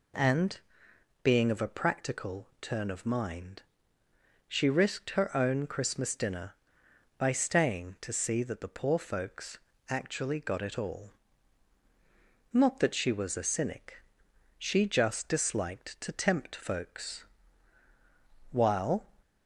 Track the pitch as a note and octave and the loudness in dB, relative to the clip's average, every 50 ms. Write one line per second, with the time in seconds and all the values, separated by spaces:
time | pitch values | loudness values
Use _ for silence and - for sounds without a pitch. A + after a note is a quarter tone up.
0 | _ _ - - C3+ C3 C3 D#3 F3+ F#3+ - - _ _ _ _ - - - _ | _ _ -2 4 4 4 6 4 2 0 -2 -8 _ _ _ _ -20 -20 -20 _
1 | _ _ _ _ _ C3+ B2 A#2+ A#2 A#2 A2 - A2 G#2 - - - - - - | _ _ _ _ _ 6 6 6 6 4 2 0 -2 -6 -4 0 0 0 0 0
2 | - - B2+ - - G2+ F#2 G2+ G2 _ _ _ - - B2 A2 G#2 G2+ F#2 F2+ | -6 -8 -6 -6 -6 -6 -8 -8 -10 _ _ _ -6 -4 -4 -2 -2 -4 -4 -4
3 | - A#2 B2 B2 A2+ F#2 E2+ F2 F2+ F#2 F#2+ - _ _ _ _ _ _ _ _ | -2 -2 -2 0 -2 -4 -6 -8 -10 -14 -16 -18 _ _ _ _ _ _ _ _
4 | _ _ _ _ _ _ _ _ _ _ - - D3+ C#3 C3+ E3 G3 G3+ - - | _ _ _ _ _ _ _ _ _ _ -2 2 2 4 6 6 4 4 2 -6
5 | _ - - G3 G3 - - C#3 B2+ B2+ C3 C#3 C#3+ C#3+ - - B2+ - - - | _ -2 0 0 0 2 2 2 2 2 2 0 -2 -2 -4 -4 -2 -2 -2 -4
6 | C3 - - _ A#2+ G#2 F#2 F2+ F2 F#2 - _ _ _ _ _ _ _ _ _ | -4 -4 -2 _ -2 -2 -2 -4 -8 -12 -14 _ _ _ _ _ _ _ _ _
7 | _ _ _ _ C#3 C3 B2+ - - - - F3 E3 C3 G2 F2 F2 F2+ F#2+ _ | _ _ _ _ 0 0 0 0 -2 2 2 2 2 2 0 -4 -8 -10 -12 _
8 | - - A2 - - - A2+ A#2 B2 B2 A2 - - - _ - - C3+ D#3+ E3 | -10 -6 -6 -4 -2 0 0 -2 0 -2 -6 -8 -8 -12 _ -4 0 0 0 0
9 | - - - F#2+ F2+ G2+ _ - - - - - _ _ _ _ _ - C3 C3 | -2 -4 -4 -4 -4 -6 _ -14 -14 -14 -16 -18 _ _ _ _ _ -6 -4 -4
10 | - - - - C3 C3 D3+ D3+ - - G2 F2+ G2+ G2+ - - G#2+ F2+ E2 E2+ | -4 -8 -8 -6 -4 -4 -4 -4 -2 -4 -2 -2 -2 -4 -4 -4 -4 -4 -6 -8
11 | G#2 G#2 - _ _ _ _ _ _ _ _ _ _ _ _ _ _ _ _ _ | -12 -18 -20 _ _ _ _ _ _ _ _ _ _ _ _ _ _ _ _ _
12 | _ _ _ _ _ _ _ _ _ _ - A#3+ C#4 B3+ C4 - - B2+ - - | _ _ _ _ _ _ _ _ _ _ 4 6 6 6 4 2 0 2 2 0
13 | - C3 A2 G2+ G2 F2+ - F#2 F2+ - - - D3+ G2+ - - _ - - - | 0 0 0 0 -2 -4 -4 -4 -4 -2 -2 0 -2 -2 -4 -8 _ -20 -20 -20
14 | - _ _ _ _ _ _ _ _ _ _ _ - - - F#3+ G#3 G3+ - B2+ | -20 _ _ _ _ _ _ _ _ _ _ _ -6 0 2 2 2 4 4 2
15 | A2+ A2 - - - _ D#3+ D#3 - - - A2 F#2 F2 F#2 - _ - - _ | 2 2 0 -4 -4 _ -2 0 0 -2 0 -2 -2 -2 -4 -8 _ -16 -14 _
16 | - - - - - G3+ F#3 D3+ - - - - - - G2 F2 F2 - _ - | -10 -10 -8 0 2 2 2 2 -2 -6 -16 -10 -4 -4 -4 -4 -4 -8 _ -12
17 | - - - - - _ _ _ _ - _ _ _ _ _ _ _ _ _ _ | -12 -12 -12 -14 -18 _ _ _ _ -20 _ _ _ _ _ _ _ _ _ _
18 | _ _ _ _ _ _ - - - - - B2 A#2 G#2+ G#2 F#2+ F#2 A#2+ E3+ G#3+ | _ _ _ _ _ _ -20 -20 -18 -4 2 4 6 6 6 4 2 0 0 -2
19 | - - _ _ _ _ _ _ _ | -2 -10 _ _ _ _ _ _ _